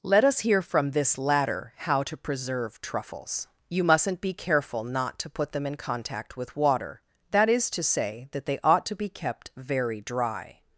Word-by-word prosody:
Let 200 +2 +6
us 275 -1 +5
hear 210 -4 +4
from 140 -4 +1
this 140 -3 +2
latter 140 -3 +1
how 135 - +1
to 140 +3 -5
preserve 130 -6 -5
truffles. - - -5 0.2
You 180 +1 0
mustn't 170 +3 +4
be 190 -1 -2
careful 145 -10 0
not 130 +1 -3
to - - -4
put 150 0 -4
them 145 -1 -3
in 140 - -4
contact 120 -4 -6
with 125 0 -8
water; 145 -3 +1 0.3
that 210 +2 +6
is 235 0 +4
to 170 - -2
say, 125 -4 0
that 140 - -6
they 140 -1 -2
ought 160 +4 +6
to 210 - -3
be 205 +1 -4
kept - - -7
very 130 -4 -2
dry. 120 +1 -4
140 Hz, 190 wpm, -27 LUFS, 125-175 Hz, 0.3 s, Let